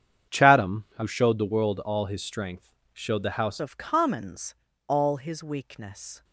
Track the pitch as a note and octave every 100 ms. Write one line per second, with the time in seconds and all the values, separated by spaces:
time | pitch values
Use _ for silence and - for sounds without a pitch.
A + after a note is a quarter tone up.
0 | _ _ _ - C#3 C#3 F#2+ G#2+ - -
1 | A2 - A#2+ G#2+ G#2 A2 G#2+ F#2+ - G#2
2 | G2 G2+ - - F#2+ F2+ _ _ _ -
3 | - G#2+ G2+ - G#2+ - D3 - - D#4
4 | E4 C3+ G2 - - - _ _ - C#3+
5 | D3 C#3+ C#3+ D#3+ D#3 D3 - - G#2 G2+
6 | - - _